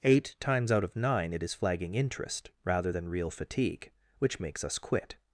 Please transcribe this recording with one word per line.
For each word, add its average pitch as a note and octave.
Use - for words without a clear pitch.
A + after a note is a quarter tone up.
Eight C3+
times B2
out G#2+
of G#2+
nine A2+
it E2
is E2+
flagging F2+
interest, -
rather F2+
than F2
real E2+
fatigue, -
which -
makes D#2+
us -
quit. -